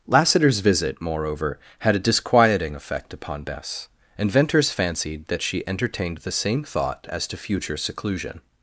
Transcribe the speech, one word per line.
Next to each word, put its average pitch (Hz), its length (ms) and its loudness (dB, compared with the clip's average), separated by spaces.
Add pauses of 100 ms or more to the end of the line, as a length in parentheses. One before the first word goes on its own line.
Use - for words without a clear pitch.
Lassiter's 143 520 6
visit, 87 420 2
moreover, 78 580 -2 (200)
had 107 160 2
a 101 40 0
disquieting 107 760 4
effect - 380 -8
upon 73 300 -8
Bess, - 480 -10 (280)
and 101 140 0
Venters 147 400 4
fancied 80 580 -4
that 85 140 -2
she - 240 -4
entertained 95 520 -4
the - 120 -6
same 123 340 -2
thought 67 440 -4
as - 180 -4
to - 100 -10
future 87 400 -4
seclusion. - 640 -6 (220)